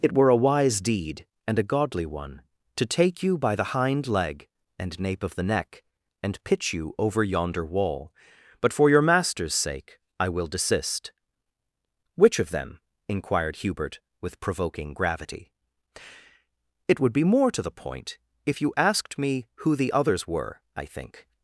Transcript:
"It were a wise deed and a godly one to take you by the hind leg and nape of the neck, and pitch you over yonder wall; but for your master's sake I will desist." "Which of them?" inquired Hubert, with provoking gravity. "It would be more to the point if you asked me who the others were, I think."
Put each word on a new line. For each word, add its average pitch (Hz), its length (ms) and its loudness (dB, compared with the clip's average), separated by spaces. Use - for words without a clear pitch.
"It 151 140 2
were 135 140 6
a 120 140 6
wise 135 380 2
deed 90 460 -4
and 107 120 0
a 101 100 -4
godly 135 380 -2
one 71 340 -10
to 120 100 0
take 175 360 0
you 185 160 0
by 120 180 0
the 101 200 -4
hind 135 320 0
leg 87 400 -2
and 92 200 -6
nape 95 220 -2
of 95 140 -6
the 90 80 -2
neck, 92 400 -2
and 98 200 -4
pitch - 300 0
you 80 240 -6
over 107 260 0
yonder 87 400 0
wall; 80 480 -2
but 120 120 2
for 147 160 6
your 147 140 8
master's 165 500 2
sake - 460 -4
I 92 80 2
will 85 200 -2
desist." - 640 -2
"Which 208 240 6
of 90 100 0
them?" 71 300 -6
inquired 90 500 0
Hubert, 80 420 -4
with - 180 -10
provoking 80 560 -4
gravity. 82 560 -4
"It 185 120 2
would 123 140 2
be 165 220 4
more 262 160 4
to - 100 -6
the 85 160 -8
point - 400 -12
if 143 160 -2
you 147 160 0
asked 185 400 0
me 139 260 -2
who 156 200 0
the 131 160 0
others 123 340 0
were, 73 360 -6
I 71 80 -8
think." - 420 -16